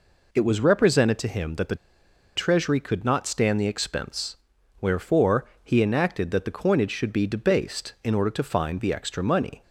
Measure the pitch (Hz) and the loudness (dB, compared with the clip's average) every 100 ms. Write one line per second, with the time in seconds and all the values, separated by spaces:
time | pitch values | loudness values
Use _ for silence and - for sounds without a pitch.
0 | _ _ _ - 117 104 143 196 202 143 | _ _ _ 0 2 2 2 4 4 4
1 | 113 110 110 101 80 80 95 - _ _ | 2 2 -4 -4 -4 -4 -4 -6 _ _
2 | _ _ _ - - 175 - 143 - 98 | _ _ _ -6 2 2 2 -2 0 -2
3 | 123 135 - - 107 104 104 104 - 71 | 0 -2 -2 0 0 2 -2 -4 -6 -6
4 | - - - - _ _ _ _ 98 90 | -8 -8 -10 -12 _ _ _ _ -2 -2
5 | - 165 101 113 - _ - 120 104 123 | 0 2 4 2 -2 _ 0 2 2 0
6 | 175 - 87 95 - - 185 190 101 - | -2 -2 -2 -2 -4 -4 0 2 0 -2
7 | 110 104 101 110 190 165 53 - - - | -4 -2 -2 0 0 0 -2 -10 -12 -8
8 | 117 107 101 - - 92 78 90 101 76 | -2 0 0 -2 -2 -2 -2 -4 -4 -4
9 | - - 95 180 - - _ | -6 -6 -2 0 -2 -10 _